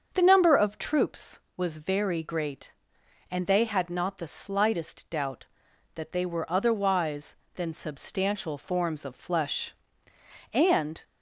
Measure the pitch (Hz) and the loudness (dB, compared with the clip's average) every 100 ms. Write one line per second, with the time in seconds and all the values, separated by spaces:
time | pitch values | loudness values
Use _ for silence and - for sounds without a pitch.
0 | _ - 359 381 339 285 202 - - 302 | _ 4 6 8 8 6 4 -2 -2 0
1 | 233 - - - _ - 180 156 151 190 | 0 -2 -16 -16 _ -4 -4 -4 -2 0
2 | 202 170 160 160 151 135 - _ _ _ | 0 -2 -2 -4 -4 -6 -16 _ _ _
3 | _ _ _ 180 180 196 226 202 175 175 | _ _ _ -4 2 2 4 0 0 -2
4 | 180 - 165 - - 196 214 185 156 - | -2 -4 -10 -8 -4 0 2 0 -6 -14
5 | - 156 139 127 - _ _ _ _ - | -6 -4 -4 -6 -18 _ _ _ _ -10
6 | 160 180 180 170 - 185 233 220 196 185 | -6 -4 -2 -4 0 0 2 2 2 2
7 | 160 147 - - _ - 170 156 165 143 | 0 -4 -10 -18 _ -6 -6 -4 -8 -8
8 | - - 190 202 170 143 - 180 170 156 | -6 -2 -2 -2 -6 -8 -2 -2 0 -4
9 | 135 - - 170 143 - - _ _ _ | -8 -12 -2 0 0 -4 -6 _ _ _
10 | _ _ - - - 240 359 214 151 160 | _ _ -20 -20 -4 2 4 2 0 -8
11 | - _ | -16 _